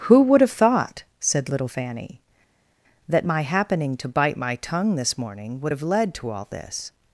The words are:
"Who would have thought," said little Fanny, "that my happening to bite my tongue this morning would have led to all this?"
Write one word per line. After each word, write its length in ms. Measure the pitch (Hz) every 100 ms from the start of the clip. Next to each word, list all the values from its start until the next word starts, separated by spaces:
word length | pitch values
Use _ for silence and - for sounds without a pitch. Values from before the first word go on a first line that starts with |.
"Who 160 | - 254
would 180 | 262 269
have 100 | 254
thought," 540 | - 226 240 117 - - _
said 300 | - 147 131
little 180 | 139
Fanny, 560 | 127 - 123 117 95 - _ _ _ _ _ _ _ _ -
"that 160 | 165
my 160 | 175 160
happening 560 | 139 185 202 175 143 127
to 120 | 131
bite 280 | 135 147 -
my 200 | 123 120
tongue 380 | - 170 214
this 220 | 165 123 -
morning 440 | 117 101 107 131
would 120 | 147
have 120 | 139
led 300 | 160 202 220
to 160 | - 117
all 180 | 101 101
this?" 400 | - - - - _ _